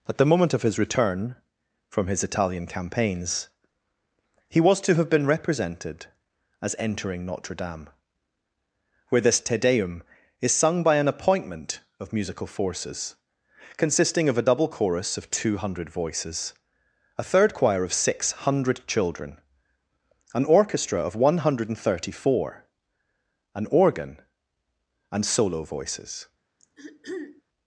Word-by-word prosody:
At - - -5
the 135 - +6
moment 165 -1 +5
of - - -3
his 110 -3 +1
return 110 +1 0 0.5
from 105 -4 -2
his 100 -3 -1
Italian 90 -4 -2
campaigns, 90 0 -3 1.0
he 165 - +3
was 190 +3 +6
to 190 -2 +4
have 165 -1 +1
been 150 -3 +4
represented 150 - -2 0.5
as - - -3
entering 100 -5 -4
Notre 90 0 -8
Dame, 85 -5 -9 1.2
where 125 - +4
this 120 -2 +5
"Te 115 -2 -2
Deum" 110 -10 +1 0.4
is 125 - +2
sung 165 +5 +4
by 160 -2 +5
an 145 -1 +3
appointment 140 - -1 0.2
of - - -12
musical 95 -5 -5
forces - - -5 0.6
consisting 165 +1 +3
of 125 -4 +2
a 120 - -2
double 140 +5 +4
chorus 90 - -2
of - - -11
two 110 -2 0
hundred 90 -6 -7
voices, 80 -1 -5 0.6
a - - -4
third 200 +3 +5
choir 95 -2 +2
of 90 - -5
six - - +2 0.2
hundred 130 -2 0
children, 75 -4 -3 0.9
an 130 +4 +1
orchestra 155 -3 +4
of - - -4
one 145 +8 +4
hundred 120 -8 -1
thirty 105 - -4
four, - - 0 0.9
an - - -6
organ, 70 -2 +3 0.9
and 105 +1 -1
solo 80 -5 +1
voices. - - -8
115 Hz, 130 wpm, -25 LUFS, 90-150 Hz, 1.2 s, the